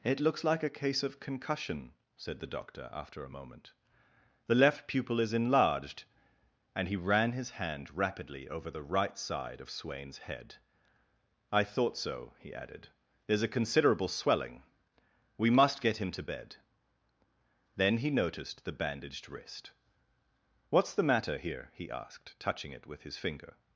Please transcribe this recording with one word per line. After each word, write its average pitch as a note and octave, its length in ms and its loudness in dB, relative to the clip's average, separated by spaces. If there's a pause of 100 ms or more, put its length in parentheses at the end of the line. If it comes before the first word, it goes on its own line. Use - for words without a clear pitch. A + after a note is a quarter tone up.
"It C3+ 160 0
looks D#3 240 2
like D#3+ 200 2
a D3+ 60 0
case C#3 340 -2
of C#3 160 -6
concussion," B2+ 720 -6 (240)
said - 220 -8
the D2 140 -8
doctor, B1+ 380 -10
after D2 320 -10
a C2+ 120 -12
moment. C2 400 -14 (760)
"The A#2 80 4
left C#3 320 6
pupil A#2+ 320 0
is A2+ 140 2
enlarged," A2+ 720 4 (680)
and F#2 140 -2
he G2+ 80 0
ran G2+ 380 2
his B2 180 -6
hand D2 400 -6
rapidly C#2+ 560 -2
over D#2+ 240 -6
the D2+ 120 -8
right F#2+ 340 0
side C2 420 -6
of C2 100 -14
Swain's C#2 500 -10
head. A#1+ 360 -10 (960)
"I G#2 140 6
thought - 320 2
so," B1 420 -6
he - 160 -14
added. - 340 -14 (380)
"There's G#2+ 160 2
a A2+ 140 -2
considerable A#2+ 500 4
swelling. C#2 560 0 (760)
We A2 120 4
must C3+ 320 6
get A2 160 2
him F#2+ 160 -2
to F2+ 100 -6
bed." C2+ 340 -8 (1160)
Then G2 220 4
he B2+ 120 0
noticed F2 540 0
the D#2+ 160 -8
bandaged D2 500 -6
wrist. - 420 -14 (1000)
"What's - 260 4
the E3 140 4
matter G#2+ 280 2
here?" C2+ 360 -6
he D#2+ 180 -10
asked, - 480 -12
touching - 320 -4
it - 160 -16
with D2 140 -12
his - 160 -12
finger. D#2 420 -6 (180)